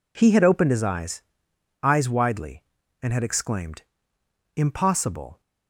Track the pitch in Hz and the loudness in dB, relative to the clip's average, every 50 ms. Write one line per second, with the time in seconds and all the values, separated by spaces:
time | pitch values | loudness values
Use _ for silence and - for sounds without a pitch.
0 | _ _ _ - 226 233 202 220 180 180 185 - 175 143 127 110 110 101 92 85 | _ _ _ 4 4 6 6 6 6 6 4 4 2 2 2 0 0 -2 -2 -4
1 | 85 85 - - _ _ _ _ _ _ _ _ _ _ _ _ - 139 147 151 | -6 -8 -12 -14 _ _ _ _ _ _ _ _ _ _ _ _ 0 0 2 2
2 | 135 123 120 120 120 120 113 92 78 73 67 - _ _ _ _ _ _ _ _ | 0 0 0 0 0 0 -2 -4 -8 -12 -14 -18 _ _ _ _ _ _ _ _
3 | - 123 120 127 117 117 - - - - 110 95 87 80 78 - _ _ _ _ | -6 -4 -4 -4 -4 -4 -4 -6 -4 -4 -6 -6 -6 -10 -12 -16 _ _ _ _
4 | _ _ _ _ _ _ _ _ _ _ _ 156 151 147 - - 190 190 180 - | _ _ _ _ _ _ _ _ _ _ _ -2 -2 -2 -2 -2 -2 -2 0 -2
5 | - 113 85 76 69 60 - _ _ _ _ _ _ | -4 -6 -8 -8 -12 -14 -18 _ _ _ _ _ _